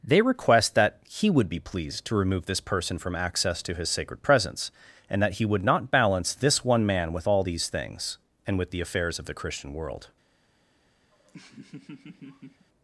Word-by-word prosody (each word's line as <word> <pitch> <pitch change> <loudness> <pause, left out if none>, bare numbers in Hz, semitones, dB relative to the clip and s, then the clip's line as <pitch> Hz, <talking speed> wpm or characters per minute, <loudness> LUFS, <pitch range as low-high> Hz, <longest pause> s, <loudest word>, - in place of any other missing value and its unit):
They 205 - +6
request 120 - +4
that 105 - +4
"he 215 - 0
would 130 - +4
be 85 +1 -6
pleased 80 -7 -8
to - - -3
remove 95 -2 0
this 95 -1 -1
person 90 -2 -3
from 90 +2 -6
access 90 +1 -1
to - - -6
his - - -3
sacred - - -3
presence, - - +2 0.4
and 95 - -1
that 105 -3 +2
he 110 +3 -2
would 105 -3 0
not 125 +5 +2
balance 95 -10 +3
this 135 +1 +2
one 120 -3 +3
man 90 -5 0
with 90 +1 -7
all 100 -2 +4
these 90 -3 -2
things, - - -6 0.3
and 100 - -1
with 90 -1 -4
the 90 - -5
affairs 85 -1 -3
of - - -13
the - - -10
Christian 70 0 -8
world." 80 +1 -10
95 Hz, 180 wpm, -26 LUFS, 90-110 Hz, 0.4 s, They